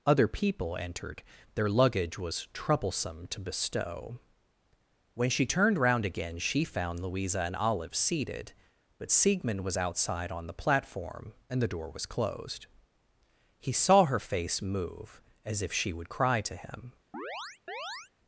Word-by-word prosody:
Other 145 0 +5
people 90 - -4
entered; 90 -1 -9 0.3
their 105 -1 -1
luggage 100 -7 +2
was 85 -4 -4
troublesome 85 +2 -1
to 110 - -7
bestow. 90 -8 -3 1.0
When 120 +2 -1
she 130 +2 +2
turned 200 - +3
round 125 -5 +2
again 85 -2 -6
she 140 - 0
found 85 - -6
Louisa 95 +1 -3
and 85 +2 -4
Olive 105 -6 -2
seated, - - +1 0.4
but - - -3
Siegmund 125 - +7
was 95 -1 -2
outside 90 0 +1
on 85 0 -9
the 85 +2 -13
platform, 135 -5 -3 0.2
and 125 0 -2
the 115 - -2
door 80 -2 -9
was - - -5
closed. - - -6 0.9
He 130 - -5
saw 190 +5 +8
her 125 -7 -1
face 85 +1 -2
move 95 -3 -7 0.2
as 105 -1 -2
if 90 - -6
she 100 - -1
would 85 +1 -11
cry 125 -1 +1
to 105 - -6
him. 125 +4 -15
100 Hz, 145 wpm, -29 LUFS, 85-125 Hz, 1.0 s, saw